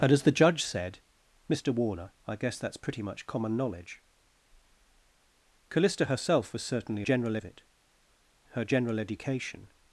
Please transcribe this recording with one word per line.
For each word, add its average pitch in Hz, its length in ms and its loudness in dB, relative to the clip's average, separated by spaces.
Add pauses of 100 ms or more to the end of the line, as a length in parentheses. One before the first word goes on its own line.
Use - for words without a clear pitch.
And 135 100 6
as 139 120 6
the 151 80 8
Judge 160 320 4
said, 92 360 -6 (480)
Mister 143 240 0
Warner, 104 400 -2 (160)
I 107 80 -4
guess 117 220 -4
that's - 180 -6
pretty - 280 -8
much 98 240 -8
common 110 280 -2
knowledge. 98 460 -6 (1700)
Callista 175 360 2
herself 139 480 2
was 113 100 -6
certainly 110 400 -4
general 117 360 2
of 104 80 -6
it, - 180 -18 (920)
her 117 100 -2
general 117 360 0
education. 110 680 -6 (240)